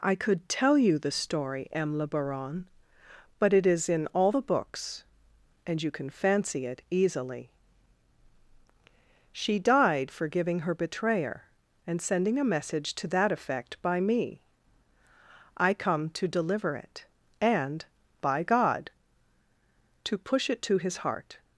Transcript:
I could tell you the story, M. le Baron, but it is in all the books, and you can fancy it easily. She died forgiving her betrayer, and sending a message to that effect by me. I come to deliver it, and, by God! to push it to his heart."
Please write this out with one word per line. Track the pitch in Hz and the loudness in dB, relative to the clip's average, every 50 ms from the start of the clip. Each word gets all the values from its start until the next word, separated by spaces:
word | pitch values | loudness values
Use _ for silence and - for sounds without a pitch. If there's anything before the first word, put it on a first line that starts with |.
| - | 0
I | 190 190 | 0 0
could | 190 - 220 196 170 - _ | 0 0 0 0 -2 -2 _
tell | - - 262 277 294 294 | -4 0 4 4 6 6
you | 247 202 156 | 6 6 4
the | 147 - 143 | 4 0 -4
story, | - - - - - 156 139 131 135 135 135 - | -4 -4 -6 -4 -4 -4 -4 -4 -6 -8 -8 -6
M. | - 156 156 151 151 | -6 -4 -4 -2 -2
le | 151 151 | -2 -4
Baron, | 147 - 151 143 139 139 135 135 131 151 185 180 _ _ _ _ _ _ _ - - - - - _ _ | -2 -2 -2 -2 -2 -4 -6 -6 -8 -8 -10 -10 _ _ _ _ _ _ _ -20 -20 -20 -20 -20 _ _
but | _ 208 202 202 | _ 4 6 6
it | 196 185 | 6 6
is | 190 175 165 - | 6 2 2 2
in | - 170 160 156 | 0 0 0 0
all | - - 180 185 196 | 0 2 2 2 4
the | 214 277 | 2 0
books, | 254 - 180 - - _ - - - - - - - _ _ _ _ _ _ _ _ _ _ _ _ | 0 0 0 0 0 _ -12 -12 -10 -10 -12 -14 -16 _ _ _ _ _ _ _ _ _ _ _ _
and | - 170 156 | -4 -4 -2
you | 156 151 | -2 -4
can | - - 143 135 | -6 -6 -10 -10
fancy | - - - 196 196 208 202 - - 143 127 | -6 0 2 2 4 2 0 -2 -4 -4 -6
it | 123 131 - _ _ | -6 -8 -10 _ _
easily. | 175 185 190 180 - 139 127 127 127 120 123 - _ _ _ _ _ _ _ _ _ _ _ _ _ _ _ - _ _ - _ - - - _ _ _ _ - _ _ _ _ _ _ _ _ | 2 2 2 2 2 -2 -6 -6 -10 -12 -14 -18 _ _ _ _ _ _ _ _ _ _ _ _ _ _ _ -20 _ _ -20 _ -20 -20 -20 _ _ _ _ -20 _ _ _ _ _ _ _ _
She | _ - - - 208 202 | _ -6 -2 0 0 2
died | 180 233 254 285 269 196 156 139 131 - | 4 6 6 6 6 6 4 2 -2 -4
forgiving | - - 160 151 - 180 170 175 170 175 | -4 -6 -6 -2 -2 -2 0 0 -2 -2
her | 151 180 165 | -2 -4 -2
betrayer, | - 170 165 - - - 226 226 190 147 117 - - - _ _ _ _ _ _ _ _ | -2 -4 -4 -4 -2 0 0 2 2 0 -2 -6 -10 -14 _ _ _ _ _ _ _ _
and | - 170 170 | -6 -6 -4
sending | - - 196 180 185 214 233 285 | -2 0 0 0 2 0 0 0
a | 285 | 0
message | 240 175 147 - - - 156 147 - - | 0 0 -2 -2 -4 -6 -4 -4 -6 -8
to | - - 170 | -8 -6 -2
that | 185 185 196 214 | 0 2 2 2
effect | 165 - - - 135 127 - _ - _ | 0 -4 -4 -4 -4 -4 -6 _ -16 _
by | - 175 180 180 | -2 -2 0 0
me. | 190 202 233 247 160 123 - - _ _ _ _ _ _ _ _ _ _ _ _ _ _ _ _ - - - - - - _ | 0 0 0 0 -2 -4 -8 -16 _ _ _ _ _ _ _ _ _ _ _ _ _ _ _ _ -20 -20 -20 -20 -20 -20 _
I | - 180 185 208 | 0 2 2 2
come | - - 196 170 151 156 160 | 2 0 0 0 0 -2 -4
to | _ - 196 170 | _ -4 -4 -2
deliver | - 180 160 165 196 220 208 165 147 | -2 -2 0 0 -2 -2 -2 -4 -6
it, | 123 - _ _ - - _ _ _ _ _ _ _ | -6 -12 _ _ -20 -20 _ _ _ _ _ _ _
and, | 240 233 233 170 135 135 151 160 - _ _ _ _ _ _ _ | 2 2 2 2 0 -2 -4 -8 -10 _ _ _ _ _ _ _
by | - 139 135 151 170 | -2 0 0 0 0
God! | - 233 247 233 156 120 - - - _ _ _ _ _ _ _ _ _ _ _ _ _ _ _ _ _ _ _ _ _ _ _ | 2 2 2 4 2 0 0 -6 -12 _ _ _ _ _ _ _ _ _ _ _ _ _ _ _ _ _ _ _ _ _ _ _
to | - 214 | -6 -6
push | 190 _ - 269 269 - - | -6 _ 0 0 0 0 -2
it | 247 - | -4 -4
to | - - 202 185 | 0 0 0 0
his | 156 185 180 - | 2 -2 -6 -4
heart." | - 147 113 - - _ - - _ _ _ | -4 -4 -4 -4 -8 _ -20 -20 _ _ _